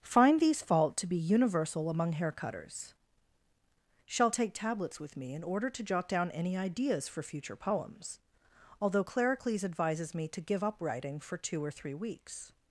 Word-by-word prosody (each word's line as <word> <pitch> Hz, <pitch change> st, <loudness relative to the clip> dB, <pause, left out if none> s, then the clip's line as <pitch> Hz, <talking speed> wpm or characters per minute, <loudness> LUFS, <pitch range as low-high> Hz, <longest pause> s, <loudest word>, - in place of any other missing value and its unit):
Find 270 Hz, +6 st, +8 dB
these 315 Hz, -2 st, +5 dB
fault 160 Hz, -3 st, +4 dB
to 190 Hz, -, 0 dB
be 180 Hz, -, 0 dB
universal 165 Hz, -4 st, +3 dB
among 165 Hz, +1 st, 0 dB
haircutters. 160 Hz, -1 st, -5 dB, 1.1 s
Shall 235 Hz, -2 st, +4 dB
take 230 Hz, -4 st, +1 dB
tablets 220 Hz, -5 st, -3 dB
with 150 Hz, -1 st, -12 dB
me 130 Hz, -2 st, -8 dB
in 155 Hz, +4 st, -8 dB
order 200 Hz, +9 st, -1 dB
to 245 Hz, -3 st, -8 dB
jot 180 Hz, -3 st, -1 dB
down 175 Hz, -2 st, +1 dB
any 175 Hz, +4 st, -2 dB
ideas 190 Hz, -, -1 dB
for 160 Hz, -, -7 dB
future 150 Hz, -1 st, -9 dB
poems, -, -, -4 dB, 0.6 s
although 200 Hz, -1 st, +3 dB
Claricles 245 Hz, -2 st, +1 dB
advises 165 Hz, -3 st, -2 dB
me 160 Hz, -2 st, -3 dB
to 190 Hz, -, -8 dB
give 200 Hz, +4 st, -1 dB
up 210 Hz, -2 st, -2 dB
writing 145 Hz, -2 st, -4 dB
for 180 Hz, +4 st, -8 dB
two 165 Hz, -2 st, -4 dB
or 150 Hz, -, -3 dB
three 145 Hz, -1 st, -9 dB
weeks. 220 Hz, +11 st, -9 dB
180 Hz, 170 wpm, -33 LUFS, 160-215 Hz, 1.1 s, Find